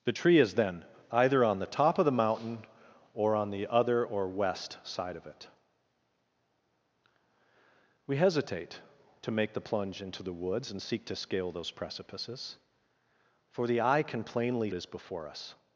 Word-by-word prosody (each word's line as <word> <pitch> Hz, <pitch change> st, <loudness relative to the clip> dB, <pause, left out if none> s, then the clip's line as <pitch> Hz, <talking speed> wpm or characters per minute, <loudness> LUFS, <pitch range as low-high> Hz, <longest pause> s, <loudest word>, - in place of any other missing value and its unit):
The 120 Hz, -, +2 dB
tree 170 Hz, +4 st, +7 dB
is -, -, +6 dB
then 95 Hz, -8 st, 0 dB, 0.3 s
either 125 Hz, +2 st, +6 dB
on 105 Hz, -4 st, +3 dB
the 95 Hz, -, -3 dB
top 155 Hz, -, +3 dB
of 190 Hz, -, +5 dB
the 145 Hz, -, +5 dB
mountain 115 Hz, -1 st, 0 dB, 0.5 s
or 110 Hz, -1 st, +2 dB
on 105 Hz, -1 st, 0 dB
the 100 Hz, +1 st, -5 dB
other 120 Hz, 0 st, +4 dB
or 100 Hz, -2 st, -2 dB
west 95 Hz, 0 st, -3 dB
side -, -, -6 dB
of -, -, -15 dB
it. -, -, -17 dB, 2.6 s
We 140 Hz, -, 0 dB
hesitate 165 Hz, -4 st, +1 dB, 0.4 s
to 125 Hz, -, -5 dB
make 110 Hz, 0 st, 0 dB
the -, -, -5 dB
plunge 100 Hz, -3 st, -4 dB
into 95 Hz, +1 st, -10 dB
the 95 Hz, -1 st, -6 dB
woods 95 Hz, +8 st, -4 dB
and 95 Hz, -1 st, -8 dB
seek -, -, -5 dB
to -, -, -6 dB
scale 90 Hz, -2 st, -3 dB
those 85 Hz, -2 st, -6 dB
precipices, -, -, -9 dB, 0.9 s
for 120 Hz, -1 st, -3 dB
the 120 Hz, -1 st, +2 dB
eye 145 Hz, +5 st, +5 dB
can 115 Hz, -5 st, -6 dB
plainly 120 Hz, -3 st, -1 dB
is 90 Hz, -, -6 dB
before -, -, -10 dB
us. -, -, -11 dB
110 Hz, 165 wpm, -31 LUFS, 100-120 Hz, 2.6 s, tree